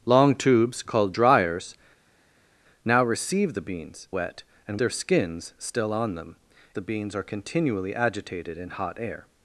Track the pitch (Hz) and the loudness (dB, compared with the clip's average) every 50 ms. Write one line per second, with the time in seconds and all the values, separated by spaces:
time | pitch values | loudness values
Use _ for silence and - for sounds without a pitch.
0 | _ 117 123 131 139 143 131 - - 139 127 113 117 123 123 - - - - 113 | _ 6 6 8 8 6 4 4 4 4 6 6 4 2 0 -10 -10 -2 2 2
1 | 104 95 87 110 117 123 139 120 92 85 85 90 - - - _ _ _ _ _ | 2 2 2 4 6 6 8 6 4 2 -2 -6 -8 -12 -18 _ _ _ _ _
2 | _ _ _ _ _ _ _ _ _ _ _ _ _ _ _ _ _ 110 120 123 | _ _ _ _ _ _ _ _ _ _ _ _ _ _ _ _ _ 2 2 4
3 | 127 117 113 - - - 180 196 208 170 110 98 82 101 92 85 78 73 - - | 4 2 0 -2 -2 -2 0 0 0 0 -2 -6 -8 -6 -8 -8 -10 -12 -16 -20
4 | - _ - 92 87 - - - - _ _ _ _ - 104 101 127 107 - - | -16 _ -6 -4 -4 -6 -8 -16 -20 _ _ _ _ -10 -2 -2 0 -2 -2 -4
5 | - - 185 160 101 82 82 82 - - _ _ - - - 120 110 107 107 107 | 0 2 2 2 2 0 -6 -10 -12 -14 _ _ -12 -6 -4 -2 -2 -2 -2 -2
6 | 117 110 90 82 80 82 87 _ _ _ _ _ - _ _ 110 90 113 110 107 | -2 -4 -4 -8 -10 -14 -18 _ _ _ _ _ -20 _ _ -10 -6 -6 -6 -4
7 | 104 104 95 101 92 - 110 104 95 - - 165 170 139 110 95 92 95 - - | -6 -4 -6 -6 -6 -6 -8 -10 -10 -4 -2 0 0 0 0 -2 -4 -4 -2 0
8 | 120 117 98 104 95 - - 87 80 87 80 82 90 85 - - 98 87 - - | 0 0 -2 -4 -10 -8 -10 -10 -8 -10 -10 -10 -10 -12 -6 -6 -6 -6 -6 -8
9 | 117 107 85 78 - _ _ _ | -10 -10 -10 -12 -16 _ _ _